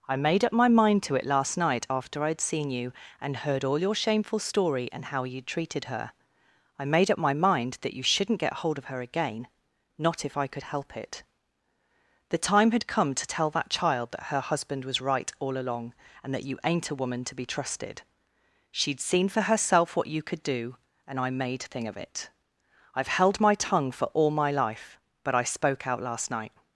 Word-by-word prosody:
I 135 - 0
made 150 - +3
up 240 - +4
my 240 +2 +6
mind 215 -4 +7
to 140 - -1
it 130 - 0
last 135 +2 +1
night 165 -9 +1
after 130 +3 -3
I'd 155 +1 -1
seen 150 -3 -1
you 125 0 -4 0.3
and 140 -1 -5
heard 140 -2 -2
all 135 +2 +2
your 195 +7 +1
shameful 215 0 +1
story 155 - 0
and - - -10
how 130 -2 -3
you'd 130 0 -9
treated 165 -1 -4
her. - - -6 0.7
I 140 - -5
made 160 +7 +5
up - - +1
my 150 -4 +3
mind 140 -7 +2
that - - -4
you 130 - -9
shouldn't 200 - +3
get 155 - -1
hold 160 -3 -2
of 140 - -10
her 130 -2 -7
again, 125 -3 -4 0.5
not 165 0 0
if 145 - -7
I 140 -1 0
could 140 +1 -10
help 145 -1 -7
it. - - -10 1.1
The 170 - 0
time 205 +6 +6
had 235 -2 +1
come 140 - +2
to 130 - -2
tell 155 -2 0
that 165 - -2
child 130 -9 +1
that - - -10
her 140 - 0
husband 140 -1 -4
was 130 -1 0
right 135 -1 0
all 135 -1 -3
along 120 -2 -5 0.3
and 135 - -6
that 130 - -4
you 135 -1 -6
ain't 170 0 0
a 150 - -4
woman 125 -2 -4
to - - -6
be 125 - -7
trusted. - - -5 0.7
She'd 140 -3 0
seen 185 +2 +3
for 220 +3 +1
herself 195 -6 +4
what - - 0
you 155 0 -4
could 170 0 -7
do, 125 -4 -4 0.3
and 135 -1 -6
I 130 0 0
made 130 -1 -3
thing 120 -4 -7
of 105 - -9
it. - - -8 0.7
I've 130 +7 0
held 190 +3 +5
my 210 -1 +7
tongue 180 -9 +1
for - - -2
all 155 -1 +4
my 150 -1 +2
life, 115 -6 -2 0.3
but 135 - 0
I 125 - +4
spoke 135 +1 0
out 125 -2 -2
last 120 -1 -4
night. 110 -2 -5
140 Hz, 215 wpm, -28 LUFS, 130-170 Hz, 1.1 s, mind